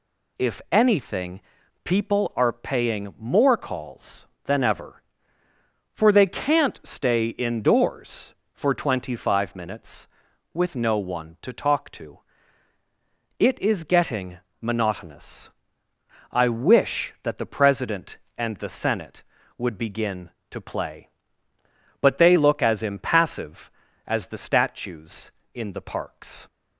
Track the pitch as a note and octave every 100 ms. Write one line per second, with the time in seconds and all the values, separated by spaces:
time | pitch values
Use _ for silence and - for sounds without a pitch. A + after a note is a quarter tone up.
0 | _ _ _ - B2 - - F#3 B3+ F3
1 | - G2 F2+ F#2 _ _ _ _ - F#3+
2 | G3 G3+ G3+ - B2 - - C3 A#2+ G#2+
3 | G2+ - A2 F3+ C4+ A#3 - E2+ D2+ C2
4 | - - - _ - C#3+ B2 F2 D2+ -
5 | _ _ _ _ _ _ _ _ _ -
6 | G#3+ G3+ G3 - - D#4+ C#4+ - - -
7 | B2+ A#2 A2+ - A#2+ A#2 G#2+ B3 G#3+ -
8 | - - - _ _ _ C#3+ C3 D3 B2+
9 | - A#2+ A#2 G2 G2+ F#2 E2+ G#2+ - -
10 | - _ _ _ _ D#3+ F3+ B2+ A#2 G#2+
11 | F2+ F2 D#2+ E2 - B2 C#3+ C#3+ - -
12 | D2+ - _ _ _ _ _ _ _ _
13 | _ _ _ _ B3 B3 G3+ G3 D#3+ F3
14 | - A2 F#2 F2+ _ _ A2+ A#2 A2 G#2
15 | E2+ D2 - - - _ _ _ _ _
16 | _ - - B2 B2 A#2 C#3 A3 A2+ -
17 | - _ A#2+ - A2 - C#3 C3+ A#2 G2
18 | - - _ - A#2 G#2 G2+ - D3 G#2+
19 | D#2+ - _ _ _ - A#2+ G2 A2+ G2+
20 | G#2+ F#2 F2 _ _ A#2 - G2+ E2 D#2
21 | - _ _ _ _ _ _ _ _ _
22 | C#3 C3 E3+ F3 D3 D3 A#2+ G#2+ G#2+ G2
23 | - E3 E3 - D#2 D#2+ - _ _ _
24 | - A2+ - A2 - B2+ B2+ - G2+ D#2+
25 | D#2 - - _ _ B2 G#2+ F#2 - G2
26 | C#2+ _ - - - _ _